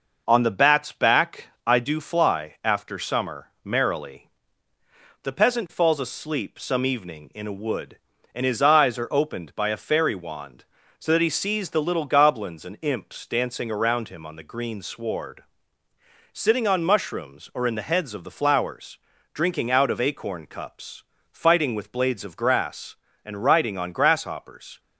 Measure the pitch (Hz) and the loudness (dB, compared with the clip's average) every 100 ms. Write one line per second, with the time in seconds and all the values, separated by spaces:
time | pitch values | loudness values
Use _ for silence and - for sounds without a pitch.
0 | _ _ - 120 117 95 139 147 - - | _ _ 4 4 4 4 6 6 0 2
1 | 117 127 170 - - _ - 123 120 151 | 4 6 2 -6 -20 _ 2 2 2 -4
2 | - 170 151 80 78 _ 110 104 - 95 | -2 2 4 2 -4 _ -2 -2 -2 -8
3 | - 127 92 73 - _ 98 123 123 82 | -2 -2 -2 -10 -16 _ -4 0 0 -2
4 | 71 67 _ _ _ _ _ _ _ _ | -6 -14 _ _ _ _ _ _ _ _
5 | - _ 135 131 233 240 185 - 165 147 | -20 _ -10 2 2 2 -6 2 2 2
6 | 127 - 151 151 98 - - 127 131 123 | -4 -8 -6 -4 -4 -10 -4 0 0 -2
7 | 90 78 73 107 104 98 110 95 71 - | -8 -14 -14 -10 -8 -6 -2 -4 -4 -16
8 | _ _ _ - 131 110 139 156 139 117 | _ _ _ -4 -2 2 4 6 4 0
9 | 120 143 151 98 82 - 104 107 - 156 | -2 0 0 -6 -8 -4 -2 -2 0 0
10 | 156 98 82 76 71 62 _ _ _ _ | 0 -2 -8 -10 -12 -16 _ _ _ _
11 | - 165 165 - 202 214 190 160 151 170 | 0 2 2 -2 -2 -4 -2 -2 0 -2
12 | 143 143 151 127 98 82 113 101 151 123 | 2 4 4 4 -8 -8 -12 -6 -4 -4
13 | - - - 120 123 - 120 104 113 120 | -6 -16 -4 -2 -2 -4 -4 0 0 0
14 | 113 87 80 78 78 117 120 107 90 - | -4 -10 -12 -14 -12 -8 -6 -8 -10 -8
15 | 117 92 73 64 _ _ _ _ _ _ | -4 -4 -6 -14 _ _ _ _ _ _
16 | _ _ _ - 208 247 220 185 165 202 | _ _ _ -2 0 2 2 2 4 2
17 | - 101 71 69 - 127 120 110 101 175 | 2 -8 -10 -16 -12 -2 -2 -2 0 -2
18 | 143 101 85 - 143 139 90 62 - - | -2 -10 -12 -2 2 2 0 -8 -18 -20
19 | _ _ _ - 180 151 120 131 135 104 | _ _ _ -4 -2 0 2 2 2 0
20 | 131 143 107 87 78 - 76 _ - - | -2 -2 -6 -6 -8 -10 -10 _ -18 -18
21 | _ _ _ _ 160 170 143 107 - 123 | _ _ _ _ 2 4 2 -4 -4 -2
22 | 131 120 101 - 120 123 78 - - - | 0 0 -8 -2 2 2 0 -8 -16 -18
23 | _ _ - 101 120 165 123 95 90 90 | _ _ -10 -2 2 4 2 -4 -4 2
24 | 147 160 95 78 - 60 - - _ | 2 2 -2 -8 -10 -20 -20 -20 _